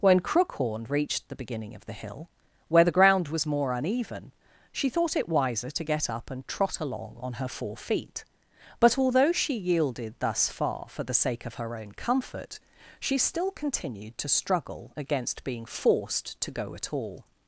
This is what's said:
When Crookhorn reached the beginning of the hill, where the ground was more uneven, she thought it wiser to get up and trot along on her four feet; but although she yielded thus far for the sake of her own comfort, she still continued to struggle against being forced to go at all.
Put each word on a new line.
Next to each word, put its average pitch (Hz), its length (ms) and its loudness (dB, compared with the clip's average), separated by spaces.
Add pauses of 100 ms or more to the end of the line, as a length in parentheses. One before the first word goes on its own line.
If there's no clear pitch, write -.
When 185 180 8
Crookhorn 117 680 0
reached 147 400 -2
the 135 60 -8
beginning 110 400 -8
of 104 100 -18
the - 80 -8
hill, 107 340 -10 (420)
where 165 140 8
the 175 140 4
ground 190 300 8
was 151 180 -2
more 143 260 2
uneven, 127 600 -2 (400)
she - 180 0
thought 339 260 2
it 311 140 0
wiser 135 400 0
to 156 140 -6
get 151 260 0
up 120 220 -6
and 131 160 -8
trot - 320 -2
along 113 400 -6
on 123 140 -4
her 127 140 -4
four 110 300 -6
feet; - 480 -4 (540)
but 233 180 8
although 262 340 4
she 294 240 0
yielded 156 600 0
thus - 320 0
far - 400 -4
for - 140 -6
the 117 100 -4
sake 123 320 -2
of 120 100 -8
her 117 200 -6
own 107 160 -10
comfort, - 680 -4 (400)
she 269 200 -2
still 370 320 0
continued 120 680 -6
to - 100 -6
struggle - 680 -2
against 135 480 -4
being 117 220 -6
forced - 800 0
to 151 80 -4
go 110 240 -6
at - 180 -8
all. 110 320 -6 (220)